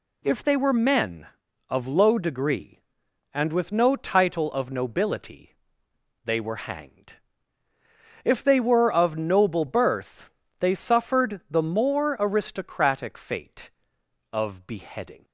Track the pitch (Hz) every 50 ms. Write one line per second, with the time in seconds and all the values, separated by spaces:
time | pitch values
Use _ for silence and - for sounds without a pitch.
0 | _ _ _ _ _ 139 277 - - 294 285 269 262 277 262 233 226 262 285 240
1 | 127 92 87 80 78 - _ _ _ _ _ _ _ _ 127 131 120 131 139 170
2 | 208 220 233 220 170 170 135 123 135 151 139 95 76 - - _ _ _ _ _
3 | _ _ _ _ _ _ _ 143 151 160 151 180 170 - 208 220 240 254 277 -
4 | - - - 190 190 175 - 170 156 156 - 139 131 127 131 127 127 123 107 170
5 | 208 208 - - - - - - - _ _ _ _ _ _ _ _ _ _ _
6 | _ _ _ _ _ 113 113 113 107 113 113 113 - - 98 80 76 67 _ 90
7 | _ - - _ _ _ _ _ _ _ _ _ _ _ _ _ _ _ _ _
8 | _ - - - _ - 254 - - 277 269 262 226 240 247 233 240 220 - 165
9 | 175 170 156 156 160 165 185 202 214 185 151 170 156 131 - 240 247 180 117 98
10 | 92 - - - - _ _ _ _ _ _ _ 190 185 190 - - - 233 233
11 | 233 - 262 254 254 220 208 180 _ _ 147 165 160 160 170 208 247 277 277 285
12 | 294 294 277 - 208 202 196 208 - - - - 160 - - - 156 139 135 -
13 | 131 110 _ - - - 117 87 73 _ _ - - - _ _ _ _ _ _
14 | _ _ _ _ _ _ - 110 110 104 98 92 92 - 117 95 - - - 110
15 | 92 - 67 58 _ _